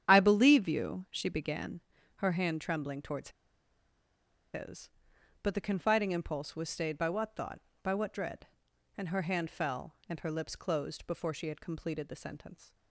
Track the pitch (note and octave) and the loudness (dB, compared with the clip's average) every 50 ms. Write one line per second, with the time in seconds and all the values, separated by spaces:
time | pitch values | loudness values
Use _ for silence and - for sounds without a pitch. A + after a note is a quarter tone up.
0 | _ - F#3+ G3 F#3 G#3 G#3 G3+ A#3+ C#4+ D4 B3+ F#3+ F3 D3 B2+ G2 D#2+ - F#3 | _ 10 8 10 10 8 8 10 10 10 10 8 6 2 0 0 0 -2 -4 -6
1 | F#3 _ - - - F#3 E3+ D#3+ D3 - D3+ E3+ E3+ - - E3+ _ _ _ _ | -8 _ -8 -4 -4 -4 -4 -4 -4 -4 -6 -6 -6 -8 -10 -12 _ _ _ _
2 | _ _ _ - G3 F#3+ E3 F3+ F#3 E3+ D#3+ D#3 - - E3 D#3 C#3+ C#3+ C#3 C#3 | _ _ _ -2 0 0 2 2 0 0 0 -2 -2 -2 -4 -2 -2 -4 -6 -8
3 | - - D3+ C3+ - - - _ _ _ _ _ _ _ _ _ _ _ _ _ | -6 -6 -8 -8 -8 -12 -20 _ _ _ _ _ _ _ _ _ _ _ _ _
4 | _ _ _ _ _ _ _ _ _ _ - - - - E3+ - - - _ - | _ _ _ _ _ _ _ _ _ _ -10 -10 -8 -10 -12 -16 -18 -20 _ -20
5 | _ - - - - _ _ _ - G3+ F#3 G3+ - - G3+ F3+ - G#3+ G#3+ A3 | _ -20 -20 -20 -20 _ _ _ -4 -4 -4 -2 -2 -2 -2 0 2 2 4 4
6 | G#3 G3 F3+ E3+ E3 - D#3+ C#3+ D3 - - D#3+ E3 - - - E3 D#3 D#3 D3 | 2 0 -2 -2 -2 -2 -4 -4 -6 -8 -6 -6 -6 -6 -4 -4 -2 -2 0 0
7 | E3 E3 F3+ G#3+ A3 G#3+ _ - A#2+ - - - _ _ _ _ _ F#3+ F#3+ G3+ | -2 -2 0 -2 -4 -6 _ -8 -8 -8 -10 -14 _ _ _ _ _ -2 0 0
8 | G#3+ - - G#3 F#3 C#3+ - - - - _ _ _ _ _ _ _ _ _ - | -2 -4 -4 -6 -6 -6 -6 -10 -16 -20 _ _ _ _ _ _ _ _ _ -8
9 | G3 E3 F3 G3 E3 E3 F#3+ F3 E3 D#3+ - - E3+ C#3+ B2+ B2+ - D#3 _ _ | -6 -2 -2 -2 0 0 -2 -2 -2 -4 -4 -4 -2 -2 -2 -4 -8 -12 _ _
10 | - - E3+ - - D#3+ D#3 D#3+ D#3 - - - - - E3 D3 C#3+ D3 D#3 - | -10 -10 -10 -6 -6 -4 -4 -4 -4 -6 -10 -8 -4 -2 -2 -2 -2 -4 -10 -12
11 | - - E3+ - - E3 D3+ - - D#3 D3+ - - - E3 - - E3+ D#3 D#3 | -8 -8 -6 -4 -4 -4 -4 -4 -6 -6 -8 -8 -8 -8 -8 -6 -6 -6 -6 -6
12 | D3 D#3 - - - - - - - - F3 - - - _ _ _ _ | -6 -8 -12 -12 -10 -12 -12 -12 -14 -16 -18 -18 -20 -20 _ _ _ _